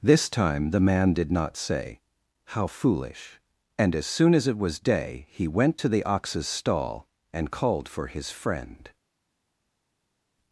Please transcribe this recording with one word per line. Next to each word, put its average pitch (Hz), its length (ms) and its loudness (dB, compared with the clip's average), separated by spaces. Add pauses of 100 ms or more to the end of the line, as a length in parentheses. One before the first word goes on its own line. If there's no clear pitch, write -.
This 147 260 6
time 76 420 0
the 98 80 2
man 95 340 4
did 80 180 0
not 82 240 0
say, - 440 -6 (580)
How 104 80 0
foolish!' - 760 -2 (380)
and 95 160 2
as 78 140 -4
soon 170 260 4
as 135 140 4
it 117 100 0
was 90 220 -2
day, 69 500 -2
he - 180 -4
went 117 300 2
to - 140 -2
the 107 160 2
ox's 92 420 -2
stall 65 640 -4 (240)
and 80 180 -4
called 92 380 -2
for 71 180 -6
his 71 240 -8
friend. 64 600 -8 (1600)